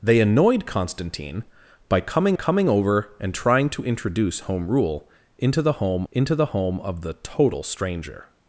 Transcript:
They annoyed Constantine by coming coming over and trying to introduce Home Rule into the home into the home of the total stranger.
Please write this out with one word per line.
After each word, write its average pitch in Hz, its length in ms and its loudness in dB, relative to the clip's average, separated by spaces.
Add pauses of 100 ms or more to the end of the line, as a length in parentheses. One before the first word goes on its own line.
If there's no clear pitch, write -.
They 113 180 4
annoyed 143 460 4
Constantine 87 760 -6 (440)
by 95 140 2
coming 185 360 0
coming 185 360 0
over 104 520 2
and 92 140 -6
trying 131 360 2
to - 140 -8
introduce 104 560 -2
Home 90 280 -4
Rule 90 420 -2 (260)
into 135 240 0
the 151 140 0
home 92 360 -2
into 135 240 0
the 151 140 0
home 92 320 -2
of 85 240 -8
the 82 100 -6
total 90 500 0
stranger. 85 720 -8 (140)